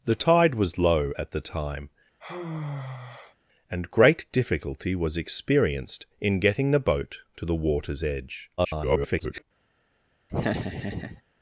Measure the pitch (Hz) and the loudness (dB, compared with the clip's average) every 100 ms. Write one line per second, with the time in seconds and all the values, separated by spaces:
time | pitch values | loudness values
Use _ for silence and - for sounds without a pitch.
0 | - 113 - 170 170 120 95 - 87 82 | 0 0 4 6 6 4 0 4 4 4
1 | 71 71 71 78 - 82 73 71 73 _ | 2 -4 -4 -6 -4 -6 -4 -6 -10 _
2 | _ _ - 175 170 160 147 143 131 131 | _ _ -14 -12 -8 -8 -6 -8 -10 -12
3 | 123 123 - _ _ _ _ 90 87 - | -14 -18 -20 _ _ _ _ -6 -2 6
4 | 123 165 - 127 120 80 76 67 92 92 | 6 6 -2 -2 0 -2 -4 -6 -4 0
5 | 82 80 82 - - 143 92 69 64 - | 0 -2 -4 -6 0 2 2 0 -6 -12
6 | - _ 104 95 98 104 139 143 131 73 | -12 _ 0 4 4 4 2 2 2 0
7 | - - _ - 85 85 78 73 - 71 | -4 -12 _ -10 -2 0 2 0 -2 -4
8 | 78 69 64 - - - 90 78 76 71 | -4 -4 -8 -16 -12 -2 -2 0 0 0
9 | 71 - - - _ _ _ _ _ _ | 0 -2 -4 -10 _ _ _ _ _ _
10 | _ _ _ - - 107 - - 98 - | _ _ _ -2 -2 -2 -4 -6 -8 -8
11 | - - _ _ | -10 -16 _ _